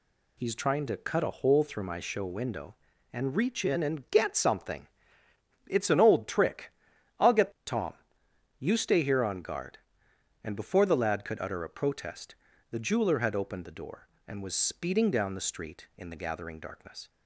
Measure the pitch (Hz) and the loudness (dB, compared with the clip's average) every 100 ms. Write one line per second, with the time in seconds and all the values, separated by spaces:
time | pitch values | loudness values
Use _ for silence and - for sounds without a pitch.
0 | _ _ _ _ 120 113 139 143 135 98 | _ _ _ _ -6 -2 -2 -2 -2 -6
1 | - - - - 131 143 147 - 95 85 | -2 -2 -2 0 4 6 4 -4 -4 -4
2 | - - 95 92 127 90 80 - _ _ | -6 -6 -4 -4 -4 -4 -10 -18 _ _
3 | _ 120 135 147 247 - 180 139 151 156 | _ -4 -2 0 -2 -2 -2 0 0 -4
4 | - 427 427 - 143 101 - 73 - _ | 0 2 2 2 2 0 -4 -10 -10 _
5 | _ _ _ _ _ _ - 190 - 156 | _ _ _ _ _ _ -4 -2 2 6
6 | 220 156 104 - 190 - - _ _ _ | 8 6 2 2 2 0 -18 _ _ _
7 | _ _ 220 214 196 _ - 117 87 - | _ _ 4 6 2 _ -4 -4 -4 -8
8 | _ _ _ _ _ _ 131 226 - 185 | _ _ _ _ _ _ -2 0 2 2
9 | 139 135 110 92 85 71 64 - _ _ | 4 2 2 -2 -6 -8 -8 -18 _ _
10 | _ _ _ _ 110 104 104 190 202 143 | _ _ _ _ -8 -6 2 4 4 4
11 | 110 101 - 101 92 92 82 - 143 139 | 2 0 -4 -6 -4 -4 -6 -2 -2 -2
12 | 85 - - - _ _ _ 117 113 226 | -10 -12 -18 -20 _ _ _ -8 -2 0
13 | 208 135 113 101 98 92 82 80 73 - | 2 2 2 -2 -4 -8 -10 -12 -12 -14
14 | _ _ - 107 95 - - - 170 190 | _ _ -14 -10 -6 -4 -4 -4 -2 0
15 | 220 123 98 95 - - 80 78 - - | 2 2 -2 -4 -6 -8 -12 -12 -20 -14
16 | 87 80 82 80 82 80 78 - - - | -12 -8 -6 -6 -8 -10 -12 -14 -18 -18
17 | - _ | -20 _